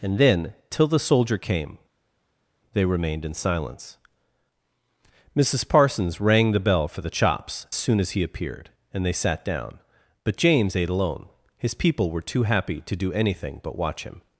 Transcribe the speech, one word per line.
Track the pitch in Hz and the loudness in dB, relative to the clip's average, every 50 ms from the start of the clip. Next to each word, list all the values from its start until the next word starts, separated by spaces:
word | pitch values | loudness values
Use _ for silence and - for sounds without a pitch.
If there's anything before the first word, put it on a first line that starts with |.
And | - 98 98 | -2 -2 2
then, | 107 139 131 101 87 82 80 - _ _ _ | 4 6 6 6 4 0 -6 -10 _ _ _
till | - - 156 | 0 2 2
the | 147 160 143 | 4 4 0
soldier | - - 147 123 123 117 113 | 2 4 4 4 4 2 0
came, | 95 - - 95 82 73 69 - - _ _ _ _ _ _ _ _ _ _ _ _ _ _ _ _ _ _ _ | -2 0 -2 -2 -2 -2 -6 -12 -20 _ _ _ _ _ _ _ _ _ _ _ _ _ _ _ _ _ _ _
they | 104 95 | 0 2
remained | 92 92 87 85 80 78 78 78 | 2 2 2 0 0 -2 -4 -4
in | 78 78 | -6 -8
silence. | - - 92 87 82 76 58 64 - - - - _ _ _ _ _ _ _ _ _ _ _ _ _ _ _ _ _ _ _ _ _ _ _ _ _ _ _ _ | -4 -2 -2 -2 0 -4 -6 -10 -14 -18 -20 -20 _ _ _ _ _ _ _ _ _ _ _ _ _ _ _ _ _ _ _ _ _ _ _ _ _ _ _ _
Missus | 143 139 - - 127 - | 0 2 2 0 -4 -2
Parsons | _ - 151 139 135 - - 95 87 82 - | _ 4 6 6 4 2 -2 -2 -2 -2 0
rang | 104 107 107 110 110 110 | 2 4 6 6 4 4
the | 104 101 | 2 2
bell | 95 104 92 82 76 | 2 2 2 2 0
for | 73 - - | -2 -6 -8
the | 78 80 | -8 -6
chops | - - 117 87 78 52 - - - - - _ - | -2 2 2 2 2 0 -8 -14 -16 -16 -12 _ -10
soon | - - - 113 101 | -4 0 0 2 2
as | 92 - | 0 0
he | - 101 87 | 0 -2 -2
appeared, | 78 - - 85 69 58 - - - _ _ _ _ - | -2 -4 -6 -8 -8 -8 -10 -16 -20 _ _ _ _ -6
and | 98 92 | -2 -2
they | 90 87 | -2 -2
sat | - - 90 78 - _ | 0 -2 -2 -2 -2 _
down; | 101 85 69 57 55 - - _ _ _ _ _ _ _ _ _ | -4 -4 -4 -6 -8 -14 -18 _ _ _ _ _ _ _ _ _
but | 110 104 | -4 -2
James | - - 170 165 131 107 95 - | 2 2 4 4 4 2 2 0
ate | 95 87 82 | 0 -2 0
alone. | 90 95 98 85 69 - - - _ _ _ _ _ | 0 -2 -2 -2 -4 -8 -12 -20 _ _ _ _ _
His | _ - 120 - | _ -6 -6 -4
people | - - 170 151 - 98 85 | 0 0 0 2 2 -2 -2
were | 80 85 | -2 -4
too | - - - 123 117 | -6 -4 -2 -2 0
happy | 104 117 98 - - 80 76 | 2 0 0 0 -4 -8 -8
to | 78 - 101 | -6 -8 -6
do | 85 95 95 | -4 -4 -4
anything | 78 104 110 104 92 - - 71 69 - - | -2 0 -2 -2 -2 -4 -8 -10 -10 -10 -10
but | - - | -10 -6
watch | - 85 78 - - - | -4 -4 -4 -4 -8 -14
him. | - - 87 _ _ _ | -14 -16 -18 _ _ _